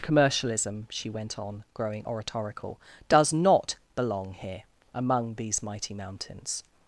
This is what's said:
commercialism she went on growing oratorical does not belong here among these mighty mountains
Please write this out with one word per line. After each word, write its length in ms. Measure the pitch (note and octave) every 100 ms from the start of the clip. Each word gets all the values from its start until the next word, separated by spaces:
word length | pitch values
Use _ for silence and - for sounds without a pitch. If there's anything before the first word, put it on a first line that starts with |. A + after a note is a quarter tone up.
commercialism 840 | - D3 C#3 - B2 A2 G#2 G#2+ A2
she 200 | - A2
went 280 | G#2+ G#2+ -
on 260 | G2+ G#2 -
growing 300 | - A2 G#2+
oratorical 760 | A2+ A2+ G#2+ A#2 G#2+ - G2+ G2 - - -
does 260 | D3+ D3+
not 420 | D#3+ F#3 F3 - - _
belong 380 | - B2 G2 F#2+
here 300 | F2+ F#2+ F#2 - _ _
among 420 | B2 B2+ B2+ A#2
these 260 | A2 A2+ G2+
mighty 320 | G#2+ G#2 -
mountains 720 | G2+ F#2+ G2 - F#2+ - - _ _